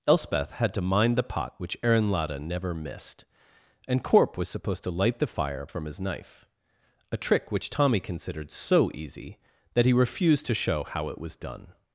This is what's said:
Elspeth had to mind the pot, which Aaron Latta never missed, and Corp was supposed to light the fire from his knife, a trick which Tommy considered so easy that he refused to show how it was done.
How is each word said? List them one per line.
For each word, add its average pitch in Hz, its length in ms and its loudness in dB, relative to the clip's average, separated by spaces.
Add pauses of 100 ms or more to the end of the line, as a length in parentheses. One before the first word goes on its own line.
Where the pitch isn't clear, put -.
Elspeth 98 460 2
had 110 200 0
to 98 80 -2
mind 101 340 2
the 120 80 0
pot, 65 360 -6
which - 240 -6
Aaron 113 260 4
Latta 78 300 -2
never 87 340 -4
missed, - 520 -10 (640)
and 127 160 0
Corp 170 320 4
was 90 140 -2
supposed - 340 -4
to 92 80 -4
light 95 280 0
the 143 80 0
fire 71 400 -4
from 80 200 -8
his 78 140 -10
knife, - 460 -8 (680)
a - 60 -4
trick - 320 0
which 101 200 -2
Tommy 131 300 2
considered 82 520 -6
so 151 420 2
easy 76 460 -12 (340)
that 120 120 4
he 127 80 6
refused 139 520 4
to 120 80 0
show 78 300 0
how 78 240 -4
it - 100 -6
was 80 180 -8
done. 60 380 -12 (220)